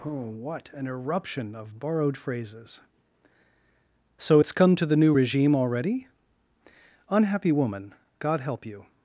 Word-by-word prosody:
"Oh, 150 - -8
what 135 +3 -9
an 135 -2 -8
eruption 130 - -6
of 110 -1 -16
borrowed 145 +1 -2
phrases! 115 -4 -9 1.4
So 155 -1 +6
it's 150 - +5
come 185 0 +6
to 170 -1 0
the 150 0 +2
new 155 0 +6
regime 140 +1 +4
already? 135 - -2 1.0
Unhappy 200 -3 +2
woman, 100 -9 -2 0.2
God 155 -1 -2
help 135 -5 -7
you!" 100 -2 -15
140 Hz, 135 wpm, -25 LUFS, 120-155 Hz, 1.4 s, So